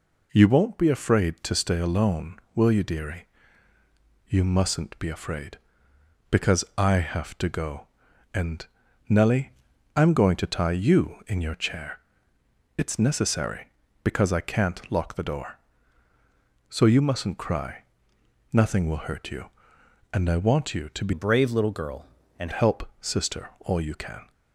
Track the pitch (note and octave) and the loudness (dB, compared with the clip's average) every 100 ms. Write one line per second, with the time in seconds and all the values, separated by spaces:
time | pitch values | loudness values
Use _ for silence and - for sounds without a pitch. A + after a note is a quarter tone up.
0 | _ _ _ G#2 G2+ C3+ A3 - E3 C3 | _ _ _ 6 8 6 2 0 0 0
1 | - A2+ F2 - - - - E2+ E2+ F#2 | 2 2 2 -4 -6 -4 -2 -2 0 2
2 | G#2+ D#2+ D#2 - _ - A2+ G#2+ F2+ D#2+ | 0 0 -6 -16 _ 2 4 2 0 -6
3 | D2+ F2 _ _ _ _ _ _ _ _ | -8 -14 _ _ _ _ _ _ _ _
4 | _ _ _ F#2+ F#2 F#2 F#2 - D2+ - | _ _ _ 0 2 2 0 -2 -8 -10
5 | E2+ D#2 - D#2 D2 - _ _ _ _ | -10 -8 -8 -10 -10 -20 _ _ _ _
6 | _ _ _ G2+ - F#2 - - G2 F#2+ | _ _ _ 0 2 0 0 -2 2 2
7 | D#2+ F2 - - F2+ E2+ D#2 C#2 - _ | 0 -6 -8 -6 -6 -4 -8 -10 -18 _
8 | _ _ _ G#2 E2 D#2+ - _ _ _ | _ _ _ -6 -4 -6 -14 _ _ _
9 | _ G#2+ A2 B2+ C3 _ _ _ _ - | _ 4 6 2 -2 _ _ _ _ 2
10 | D#3+ D3 G2 F2 F2+ - E2+ F2+ G#2+ F3+ | 4 6 4 2 -4 -2 -2 0 2 2
11 | D#2+ - - F#2 D#2+ E2 - E2+ D2 - | 2 -8 -6 -4 -4 -6 -8 -8 -14 -16
12 | _ _ _ _ _ _ _ - - - | _ _ _ _ _ _ _ -8 -6 0
13 | A2+ - G#2+ - B1 G#1+ - _ _ _ | 0 0 -2 -2 -6 -8 -16 _ _ _
14 | - - F#2+ F2 - - F#2+ - - F#2 | -6 0 2 2 -2 0 0 -2 -4 -4
15 | D2+ - D#2+ D2 C2 - _ _ _ _ | -4 -8 -6 -6 -10 -18 _ _ _ _
16 | _ _ _ _ _ _ _ - A#2 B2 | _ _ _ _ _ _ _ 4 6 6
17 | C#3+ B2+ G#2 - - D#2+ C2+ - _ _ | 4 -2 -4 -6 -4 -4 -4 -14 _ _
18 | _ _ _ _ _ A#2 G#2+ G2+ D#2+ D#2 | _ _ _ _ _ 2 2 0 -2 -4
19 | - D2+ - C2+ - _ _ _ _ _ | -6 -10 -10 -12 -14 _ _ _ _ _
20 | _ F2+ F2 E2+ G#2 D3 C#3 E2+ D2+ - | _ -2 0 2 2 0 0 -8 -8 -8
21 | G2 E2 G2+ A#2 C3+ A2+ G#2+ G2+ D2+ C2+ | -4 -4 0 2 2 0 -2 -4 -8 -10
22 | - _ _ _ F2 - A2 - - _ | -16 _ _ _ -10 2 2 2 -10 _
23 | - - - - - _ - F2 D#2 D2 | -6 -4 -4 -8 -14 _ -4 -4 -4 -8
24 | - - - _ _ | -14 -16 -20 _ _